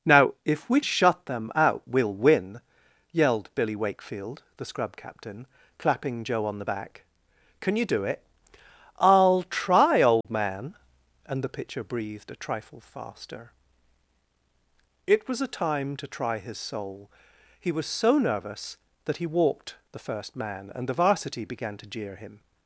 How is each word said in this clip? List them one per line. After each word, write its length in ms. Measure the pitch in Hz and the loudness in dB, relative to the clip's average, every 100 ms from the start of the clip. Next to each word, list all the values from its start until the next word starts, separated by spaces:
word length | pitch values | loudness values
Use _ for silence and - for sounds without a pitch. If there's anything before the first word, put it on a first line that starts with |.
"Now 280 | - 143 135 - | 8 8 8 2
if 240 | - 151 - | -2 -2 2
we 100 | 262 | 0
shut 440 | - - 180 - - | 0 4 4 4 -6
them 260 | 120 113 | -8 -4
out 320 | 156 156 107 - | 2 2 2 0
we'll 280 | 127 110 | 0 0
win!" 480 | 98 131 139 92 110 _ _ _ _ _ | 2 4 4 0 -16 _ _ _ _ _
yelled 380 | 165 147 113 95 | 0 2 2 -4
Billy 220 | - 113 104 | -4 -2 -2
Wakefield, 640 | 107 95 - 107 101 143 _ _ | -4 -6 -12 -10 -10 -12 _ _
the 80 | |
scrub 320 | 131 - 110 - | -10 -6 -8 -8
captain, 500 | - - 113 104 127 _ _ _ | -18 -14 -14 -14 -18 _ _ _
clapping 460 | 165 131 143 117 | 0 0 -4 -6
Joe 220 | 113 113 107 | -4 -2 -2
on 120 | 101 | -4
the 60 | |
back. 420 | 101 98 - - _ _ _ _ _ _ | -6 -6 -8 -18 _ _ _ _ _ _
"Can 160 | - 214 | -4 -2
you 80 | |
do 200 | 240 113 | -2 -2
it?" 180 | 98 147 _ _ _ - - _ - - | -2 -6 _ _ _ -20 -20 _ -20 2
"I'll 420 | 185 190 185 185 | 6 8 6 4
try, 580 | 170 - - 185 302 247 | -2 -8 2 4 6 6
old 300 | 131 113 - | 6 4 0
man," 460 | 110 101 95 135 - _ _ _ _ - | -2 -2 -4 -10 -14 _ _ _ _ -6
and 160 | 135 | -4
the 60 | 127 | -4
pitcher 340 | - - 135 | -8 -8 -10
breathed 480 | 101 120 107 104 - | -6 -6 -6 -10 -14
a 60 | - | -12
trifle 440 | - 113 - 127 | -6 -8 -8 -20
faster. 760 | _ - 113 - - 110 117 _ _ _ _ _ _ _ _ _ _ _ _ _ _ _ - | _ -16 -14 -16 -16 -16 -16 _ _ _ _ _ _ _ _ _ _ _ _ _ _ _ 0
It 200 | 214 - | 0 2
was 140 | 254 | -4
a 60 | 269 | -4
time 480 | - 165 147 139 143 | -2 -2 -2 -4 -6
to 100 | - | -12
try 320 | - 120 110 | -6 -4 -4
his 220 | 104 107 | -6 -12
soul. 500 | - 110 98 98 101 _ _ _ _ _ | -8 -8 -8 -12 -18 _ _ _ _ _
He 140 | 180 | -6
was 160 | 156 147 | -4 -6
so 320 | - 226 294 | 0 2 4
nervous 580 | 180 104 104 104 - - _ _ - | 2 -2 -4 -12 -14 -16 _ _ -8
that 100 | - | -6
he 100 | 170 | -2
walked 520 | 165 156 - - - _ | 2 2 0 -12 -20 _
the 80 | 107 | -14
first 380 | - 107 101 135 | -8 -8 -8 -8
man, 340 | 110 95 98 - | -8 -8 -10 -8
and 120 | 127 | -4
the 60 | |
'varsity 500 | 127 180 202 - - | 2 2 2 -2 -8
began 320 | 107 - 110 104 | -10 -8 -8 -8
to 100 | 107 | -12
jeer 260 | 110 101 | -10 -10
him. 260 | 95 104 104 _ _ | -10 -16 -18 _ _